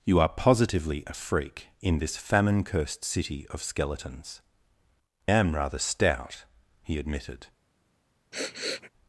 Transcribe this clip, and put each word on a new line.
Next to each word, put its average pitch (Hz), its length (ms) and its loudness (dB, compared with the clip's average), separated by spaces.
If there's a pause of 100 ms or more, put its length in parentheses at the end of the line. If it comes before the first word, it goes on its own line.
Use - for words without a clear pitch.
You 90 160 6
are 80 100 6
positively 92 760 2
a - 80 -12
freak - 540 -4 (120)
in 85 200 2
this - 180 -4
famine 104 460 2
cursed - 420 -4
city 73 460 -4
of - 100 -8
skeletons!" - 800 -8 (840)
"am 98 280 4
rather 71 260 -2
stout," - 680 0 (360)
he 80 160 -4
admitted. 71 500 -6 (1600)